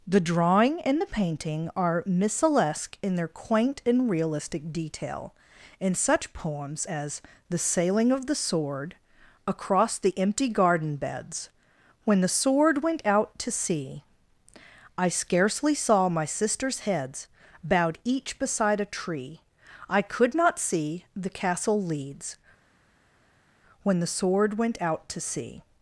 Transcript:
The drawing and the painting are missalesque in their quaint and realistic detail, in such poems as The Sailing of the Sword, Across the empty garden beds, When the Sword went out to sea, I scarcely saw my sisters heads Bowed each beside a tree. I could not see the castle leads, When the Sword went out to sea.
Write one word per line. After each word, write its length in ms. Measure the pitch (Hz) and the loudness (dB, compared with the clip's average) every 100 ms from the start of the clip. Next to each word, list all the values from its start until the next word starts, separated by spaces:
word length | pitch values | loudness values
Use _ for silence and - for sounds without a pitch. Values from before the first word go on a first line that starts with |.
| - | 2
The 120 | 196 | 2
drawing 640 | 165 170 170 190 247 339 | 2 2 4 6 4 2
and 200 | 269 294 | 0 0
the 80 | 392 | 0
painting 640 | 220 180 156 165 156 165 | -2 -2 -2 -4 -4 -4
are 300 | - 175 170 196 | -2 0 0 0
missalesque 880 | 180 208 - 320 285 151 156 - - | 0 2 2 2 4 2 -2 -10 -8
in 140 | 196 180 | -4 -2
their 100 | 165 | -4
quaint 540 | - - 220 247 285 | -8 0 2 2 0
and 240 | 240 247 254 | 0 2 2
realistic 640 | 165 160 151 - 170 156 | 0 0 -2 -4 -8 -6
detail, 640 | 160 160 - 139 139 - _ _ - - - | -6 -8 -8 -8 -8 -12 _ _ -20 -20 -4
in 120 | 190 | -2
such 400 | 175 - 311 - | 0 2 0 -2
poems 520 | - 165 147 143 156 | -8 -8 -6 -8 -8
as 400 | - 156 147 - - - _ | -6 -6 -6 -10 -16 -20 _
The 100 | 175 | -2
Sailing 540 | - - 175 208 240 | 0 2 2 4 4
of 140 | 269 254 | 2 0
the 80 | |
Sword, 600 | 302 - 170 143 139 156 - _ _ - _ - | -4 0 -2 -2 -6 -8 -14 _ _ -20 _ -6
Across 500 | - - 190 - - | -6 2 4 4 2
the 200 | 196 190 | 0 2
empty 300 | 190 - 269 | 0 0 0
garden 480 | 214 180 175 156 143 | 4 4 4 0 -4
beds, 520 | 135 131 - - - _ _ _ _ _ | -6 -8 -10 -12 -12 _ _ _ _ _
When 160 | - 196 | 2 4
the 80 | 185 | 4
Sword 540 | - 269 269 311 285 | 2 2 4 4 4
went 200 | 330 330 208 | 0 0 2
out 320 | 202 220 - | 2 0 -6
to 140 | - | -6
sea, 500 | - - 160 135 143 _ _ _ _ _ - - - - - | -4 -2 -4 -4 -12 _ _ _ _ _ -20 -20 -20 -14 -2
I 100 | 180 | 0
scarcely 680 | - - 175 208 - 302 | 0 0 4 4 2 0
saw 340 | 285 - 202 185 | 0 4 4 4
my 160 | 165 | 0
sisters 560 | 151 - 214 - 269 - | -2 -2 -2 -2 -4 -4
heads 480 | - 170 131 - - _ - - | -2 -2 -4 -10 -18 _ -20 -16
Bowed 360 | 156 185 170 160 | 0 2 2 -2
each 340 | 233 262 - - | -4 -4 -4 -6
beside 420 | 269 - 214 208 | -4 0 0 0
a 60 | 202 | -2
tree. 540 | - - 143 131 160 _ _ - - - | -6 -6 -8 -8 -16 _ _ -20 -20 0
I 140 | 196 | 0
could 320 | 202 - 240 | 0 2 2
not 240 | 311 339 - | 4 2 2
see 460 | - 180 151 175 _ 202 | -2 -2 -2 -6 _ -8
the 140 | 185 | -8
castle 520 | - 185 180 - 208 | -4 -4 -2 0 0
leads, 540 | 180 151 139 147 - - _ _ _ _ _ _ _ _ _ _ _ _ _ _ | 0 -4 -6 -12 -14 -16 _ _ _ _ _ _ _ _ _ _ _ _ _ _
When 160 | 202 180 | 0 2
the 80 | 170 | 0
Sword 500 | - 185 190 214 208 | -2 0 2 2 0
went 220 | 233 233 | -2 -2
out 300 | 170 160 - | -4 -4 -6
to 120 | 170 | -10
sea. 440 | - - 117 - _ _ | -8 -8 -10 -14 _ _